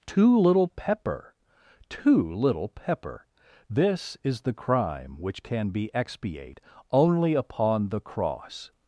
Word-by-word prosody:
"Too 230 +4 +6
little 185 -1 +6
pepper! 210 +4 -5 0.5
too 285 - +3
little 125 +7 0
pepper! - - -7 0.4
this 185 +5 0
is 130 -5 -3
the 130 - -2
crime 75 - -2
which 95 +3 -7
can 110 -4 -3
be 105 +2 -5
expiate 105 - -7 0.3
only 165 +4 +4
upon 110 -6 0
the 105 +1 -4
cross!" - - -7
125 Hz, 120 wpm, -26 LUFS, 105-175 Hz, 0.5 s, Too